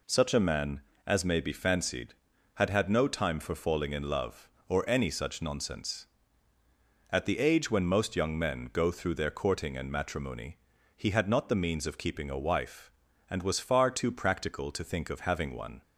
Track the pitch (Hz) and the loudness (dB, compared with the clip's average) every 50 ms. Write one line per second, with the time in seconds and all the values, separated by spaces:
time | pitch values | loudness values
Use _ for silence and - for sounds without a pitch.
0 | _ - - - 131 - - 120 95 85 78 73 73 73 71 67 - _ _ _ | _ 0 4 4 4 6 4 4 4 4 2 2 0 -2 -4 -8 -10 _ _ _
1 | _ - 101 95 87 90 85 82 76 78 76 - - 92 92 87 82 - - 62 | _ 2 2 2 4 2 2 2 0 -2 -6 -2 2 2 2 2 0 -4 -6 -6
2 | 58 - - _ _ _ _ _ _ _ _ - 104 95 98 101 98 98 104 117 | -10 -10 -16 _ _ _ _ _ _ _ _ 0 0 2 4 2 2 4 4 4
3 | 135 143 - - 104 87 80 78 - - 85 - - 85 80 76 73 71 73 73 | 4 2 2 0 0 0 0 -2 -4 -6 -8 -2 0 0 0 2 0 -2 -4 -4
4 | 71 71 73 69 62 57 - - - _ _ _ _ _ 92 92 - - 120 131 | -2 -2 -2 -2 -2 -4 -10 -16 -20 _ _ _ _ _ 0 0 2 2 2 2
5 | 113 78 - - 76 - - - 80 76 71 71 - - 65 - - - - - | 2 0 -2 -2 -4 -4 -4 -6 -6 -6 -4 -6 -6 -8 -8 -8 -8 -8 -10 -10
6 | - _ _ _ _ _ _ _ _ _ _ _ _ _ _ _ _ _ _ _ | -12 _ _ _ _ _ _ _ _ _ _ _ _ _ _ _ _ _ _ _
7 | _ _ 95 92 - - 95 87 131 156 165 165 147 - 110 101 90 87 92 104 | _ _ 0 0 2 0 0 2 4 4 4 2 2 2 2 2 4 4 4 2
8 | 110 - - 87 78 78 78 80 85 78 67 62 62 62 - 85 85 87 85 - | 2 2 0 -2 0 0 0 -2 -2 -2 -2 -4 -10 -4 0 2 2 2 0 0
9 | - 90 82 71 78 73 - - - 98 92 - - 73 65 64 65 67 69 73 | -2 -2 0 0 -2 -2 -2 0 2 2 2 2 -2 -6 -6 -6 -6 -4 -4 -4
10 | 71 - - 78 69 67 64 58 55 71 - _ _ _ _ _ _ _ _ _ | -4 -4 -6 -8 -6 -6 -8 -10 -10 -14 -14 _ _ _ _ _ _ _ _ _
11 | - 110 95 110 98 98 117 139 - - 123 98 90 85 82 78 76 80 71 - | -2 2 2 2 2 4 2 0 2 2 2 2 2 2 0 -2 -4 -4 -6 -4
12 | - 87 - - 73 69 67 67 69 78 87 73 64 - - - - - _ _ | -6 -4 -4 -4 -6 -6 -4 -2 0 0 0 0 0 -4 -12 -20 -20 -20 _ _
13 | _ _ _ _ _ _ 95 95 87 98 92 - - - 127 127 131 127 127 - | _ _ _ _ _ _ -4 -2 0 0 0 0 0 2 4 4 4 4 2 0
14 | - 120 123 - - 95 95 - - - - - 69 73 - - 85 - - 85 | -2 -2 -2 0 0 0 0 0 -4 -8 -6 -6 -8 -6 -6 -8 -8 -4 -4 -4
15 | 76 - 76 - - 90 87 80 80 69 62 58 53 57 58 - _ _ _ | -4 -4 -6 -4 0 0 0 0 -2 -4 -4 -8 -10 -10 -12 -16 _ _ _